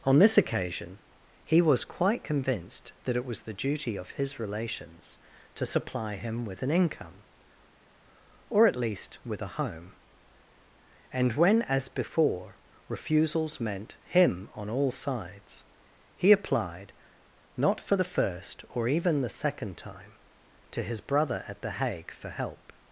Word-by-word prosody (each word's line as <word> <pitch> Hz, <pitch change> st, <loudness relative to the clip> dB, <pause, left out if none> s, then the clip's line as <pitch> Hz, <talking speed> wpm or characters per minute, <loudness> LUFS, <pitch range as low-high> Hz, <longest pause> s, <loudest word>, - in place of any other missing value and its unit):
On 135 Hz, +1 st, +6 dB
this 215 Hz, +7 st, +8 dB
occasion 90 Hz, -2 st, +1 dB, 0.4 s
he 165 Hz, +2 st, +6 dB
was 150 Hz, -7 st, +4 dB
quite 195 Hz, +7 st, 0 dB
convinced 130 Hz, -, -3 dB
that 125 Hz, -, -1 dB
it 125 Hz, +1 st, -1 dB
was 120 Hz, -3 st, -6 dB
the 110 Hz, -, -8 dB
duty 135 Hz, +1 st, -2 dB
of 90 Hz, -2 st, -8 dB
his 140 Hz, -1 st, -4 dB
relations 105 Hz, -6 st, -6 dB, 0.4 s
to -, -, -2 dB
supply 110 Hz, -2 st, -2 dB
him 115 Hz, +3 st, -4 dB
with 95 Hz, 0 st, -8 dB
an 130 Hz, -, 0 dB
income, 175 Hz, 0 st, 0 dB, 1.2 s
or 225 Hz, 0 st, +7 dB
at 210 Hz, -, +3 dB
least 115 Hz, -5 st, -4 dB
with -, -, -5 dB
a -, -, -7 dB
home, 85 Hz, +3 st, -5 dB, 1.2 s
and 125 Hz, -2 st, +2 dB
when 180 Hz, -, +6 dB
as 135 Hz, -, 0 dB
before 110 Hz, -, 0 dB, 0.3 s
refusals 155 Hz, 0 st, +1 dB
meant 105 Hz, -3 st, -5 dB
him 105 Hz, -, +4 dB
on 105 Hz, 0 st, -7 dB
all 135 Hz, +2 st, +1 dB
sides, 100 Hz, -8 st, -6 dB, 0.5 s
he 190 Hz, -, +4 dB
applied 100 Hz, -, +3 dB, 0.6 s
not -, -, +2 dB
for -, -, +1 dB
the -, -, +2 dB
first -, -, -3 dB
or 120 Hz, -2 st, -2 dB
even 155 Hz, +2 st, +2 dB
the 120 Hz, -, -2 dB
second -, -, -3 dB
time, -, -, -13 dB, 0.6 s
to -, -, -3 dB
his 115 Hz, -1 st, -4 dB
brother 140 Hz, +3 st, 0 dB
at 100 Hz, 0 st, -10 dB
the -, -, -3 dB
Hague 115 Hz, -11 st, -3 dB
for -, -, -11 dB
help. -, -, -7 dB
125 Hz, 145 wpm, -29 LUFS, 105-155 Hz, 1.2 s, this